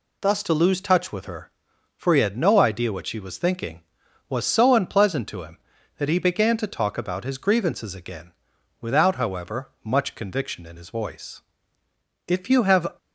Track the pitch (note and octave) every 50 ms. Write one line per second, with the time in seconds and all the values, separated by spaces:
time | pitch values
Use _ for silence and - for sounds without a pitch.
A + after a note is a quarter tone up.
0 | _ _ _ _ - G3 G#3 - - - D#3+ D3+ E3 F#3+ F#3+ F#3 F#3+ - F#3 F3+
1 | F#3 - - F#2+ - - F2 D#2+ - _ _ _ _ _ _ _ _ _ _ _
2 | - F3 E3 C#3+ A2+ G2 F#2+ A2+ D3+ F#3+ A3+ G#3 C#3 A2+ G#2 A2+ A#2+ A2+ G2+ F#2
3 | E2 - - A2 F#2+ F#2+ - - - F3+ F#3 F3+ - E2 D#2+ E2 _ _ _ _
4 | _ _ _ _ _ _ C3+ A#2+ - - - - A#3 C4+ C4 A3+ F#3+ - - G3
5 | G#3 G3+ - - G#2+ - - F#2+ E2 D#2 F2 _ _ _ _ _ _ _ _ _
6 | D3 C#3 E3 F3+ E3+ F3+ F3+ - G#3+ A3+ A#3 A3+ A3 - - - A2 G#2 - -
7 | G#2 G#2 F2+ G2 G2+ C3 C3+ C3 - F#3+ A3 A#3+ G3 E3 A#2+ - - G2+ F2+ F#2+
8 | F2+ - F2 D#2+ E2+ F2 _ _ _ _ _ _ _ _ _ _ - A#2 B2 D3
9 | E3+ F#3+ F3 C3 B2+ G2+ F#2 F2+ E2+ - G#2+ B2 C3+ _ _ _ _ G#2+ A#2 C#3+
10 | C#3+ - - - A2 F#2+ F2 C3 C3+ - - - E2+ E2 E2 E2 E2+ - - A#2
11 | G#2+ E2+ - - - - - - _ _ _ _ _ _ _ _ _ _ _ _
12 | _ _ _ _ _ - F3 F#3 F#3 - C4 C4 G#3 F#3+ F#3+ F3+ D#3 D#3 - _
13 | _ _